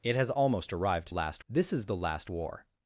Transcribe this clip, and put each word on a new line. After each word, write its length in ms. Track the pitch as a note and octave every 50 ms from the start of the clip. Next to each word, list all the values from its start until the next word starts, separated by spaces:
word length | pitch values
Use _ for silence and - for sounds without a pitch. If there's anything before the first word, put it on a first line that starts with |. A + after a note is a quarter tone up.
| -
It 120 | A#2 A#2+
has 160 | C3 C3 A#2
almost 420 | B2+ C#3 C#3 C3+ A#2+ F#2 - - G2
arrived 400 | E2+ F#2 G2 F2+ E2+ E2 -
last. 360 | F2 F2 D#2+ D#2 D2+ - -
This 240 | - A2+ D#3 F#3 -
is 140 | G#3 C#3 G#2
the 100 | G2 G#2
last 360 | F2+ E2+ E2 D#2 D#2 - -
war. 360 | F2+ E2+ E2 D#2 - - - _ _ _ _